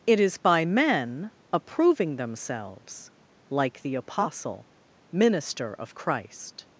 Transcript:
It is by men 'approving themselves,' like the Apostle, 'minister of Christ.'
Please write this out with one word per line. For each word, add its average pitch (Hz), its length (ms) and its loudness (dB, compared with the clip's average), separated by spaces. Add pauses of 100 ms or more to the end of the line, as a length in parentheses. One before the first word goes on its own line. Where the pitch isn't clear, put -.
It 220 120 6
is 196 180 2
by 170 280 4
men 180 640 0 (220)
'approving 190 600 2
themselves,' 113 960 -10 (380)
like 135 340 -2
the 131 140 -6
Apostle, 127 720 -6 (420)
'minister 170 640 0
of - 220 -12
Christ.' - 760 -8 (120)